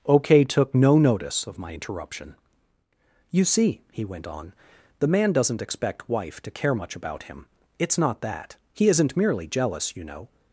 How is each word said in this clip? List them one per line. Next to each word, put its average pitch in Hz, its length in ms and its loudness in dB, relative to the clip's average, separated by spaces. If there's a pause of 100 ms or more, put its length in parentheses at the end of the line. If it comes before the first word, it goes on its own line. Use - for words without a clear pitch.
Oke 143 400 6
took 135 260 0
no 135 240 6
notice 113 480 2
of 98 140 -14
my 85 140 -10
interruption." 78 640 -12 (960)
You 180 140 2
see," 214 360 0 (100)
he 110 140 -6
went 90 220 -12
on," 78 260 -12 (460)
the 143 80 2
man 196 260 2
doesn't 123 280 0
expect - 480 -8
wife 101 340 -4
to 107 80 -12
care 143 220 -2
much 95 220 -6
about 80 280 -10
him. 69 240 -18 (320)
It's 170 180 -2
not 143 240 0
that; 104 360 -10 (160)
he 214 160 2
isn't 156 280 2
merely 147 300 -2
jealous, 101 500 -4
you 90 60 -10
know. 76 260 -14 (240)